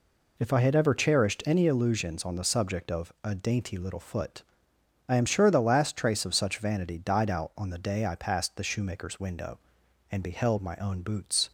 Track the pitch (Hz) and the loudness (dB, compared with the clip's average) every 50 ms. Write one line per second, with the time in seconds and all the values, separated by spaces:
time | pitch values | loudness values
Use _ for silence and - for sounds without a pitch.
0 | _ _ _ _ _ _ _ _ 120 - 135 123 123 135 139 156 151 151 123 - | _ _ _ _ _ _ _ _ 0 2 4 4 4 6 4 4 4 4 2 4
1 | - 156 151 139 110 101 - - - 147 160 185 175 165 139 123 120 120 113 104 | 4 4 6 6 4 4 2 -2 0 2 2 4 4 4 4 4 2 2 2 0
2 | - 85 80 82 - 90 90 90 90 - - 120 107 92 95 85 - - 90 82 | -2 -6 -6 -6 -6 -4 -4 -2 -2 0 0 0 0 0 -2 -6 -4 -4 -4 -4
3 | 85 - - _ - 107 101 90 - 117 120 123 - - - 90 87 95 90 82 | -4 -8 -14 _ -6 -6 -6 -4 -2 0 0 0 -2 -4 -8 -6 -6 -6 -8 -10
4 | - - - 110 - - _ - _ _ _ _ _ _ _ _ _ _ _ _ | -12 -6 -4 -4 -4 -4 _ -18 _ _ _ _ _ _ _ _ _ _ _ _
5 | _ - 127 123 123 - - - 208 214 175 139 113 113 120 143 151 - - - | _ 0 2 2 2 2 4 4 6 6 6 6 4 6 4 4 2 0 -4 -2
6 | - 120 107 - - 92 - - 104 98 - - 107 104 107 98 90 85 85 82 | 0 0 0 0 -2 -2 0 0 0 0 -2 -2 -2 -2 -2 -2 -2 -6 -8 -6
7 | 90 - 98 104 110 104 92 82 80 - _ - 104 92 87 87 92 104 101 107 | -2 0 2 2 2 2 0 -2 -4 -6 _ -6 -6 -6 -6 -6 -4 -4 -2 0
8 | 110 95 85 - - 107 98 85 87 - _ - 95 - - 110 101 95 92 - | -2 -2 -4 -4 -2 -2 -2 -2 -2 -4 _ -6 -6 -4 -4 -4 -4 -4 -4 -6
9 | - 82 - - 95 95 87 82 - - - - _ _ _ _ _ _ _ _ | -8 -10 -8 -6 -6 -6 -6 -6 -8 -10 -10 -14 _ _ _ _ _ _ _ _
10 | _ _ 101 98 90 90 87 - 123 120 110 101 95 90 85 - 101 98 95 92 | _ _ -6 -6 -6 -6 -4 -2 0 0 0 0 -2 -6 -8 -6 -4 -4 -4 -4
11 | 87 107 107 101 90 _ - - - - | -4 -4 -6 -6 -6 _ -2 -2 0 0